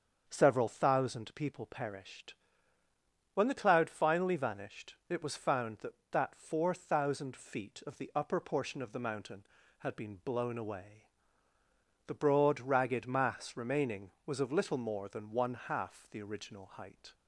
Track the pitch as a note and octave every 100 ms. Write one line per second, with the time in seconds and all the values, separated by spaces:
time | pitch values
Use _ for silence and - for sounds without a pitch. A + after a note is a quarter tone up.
0 | _ _ _ - D3 B2 A2+ - D3+ C3+
1 | B2+ B2+ G#2+ - D3 - - - A#2 G2
2 | - - - - _ _ _ _ _ _
3 | _ _ _ - A#3 C4 G3+ E3+ D#3+ -
4 | D#3 E3+ F#3 F3 B2+ G2+ G2+ - - -
5 | _ F3 D3 - - C3+ A2+ A2 B2 _
6 | _ E3 C3+ - - D#3+ F3 F3 - D#3
7 | C#3+ C3+ C#3 - - B2 G2+ - - C3
8 | - D3 D3 F3+ - D3+ A#2 D3 A#2+ B2
9 | A#2+ G#2+ - G2 _ _ _ _ C#3+ -
10 | G#2+ G2 - A#2+ A#2+ A#2 G#2+ G2 G2+ G#2+
11 | _ _ _ _ _ _ _ _ _ _
12 | - C#3 D3 C#3+ C#3+ C#3+ B2+ C3 B2+ B2
13 | B2+ C3 B2+ - - - A#2+ C#3+ C3+ G2
14 | G2 _ - C3+ B2+ D#3+ - C#3+ A2+ G#2
15 | G2 A2+ G#2+ A#2 B2 A#2+ - C#3+ F#2+ -
16 | - A2+ G#2 G#2 - G#2 F#2+ - F#2+ -
17 | - _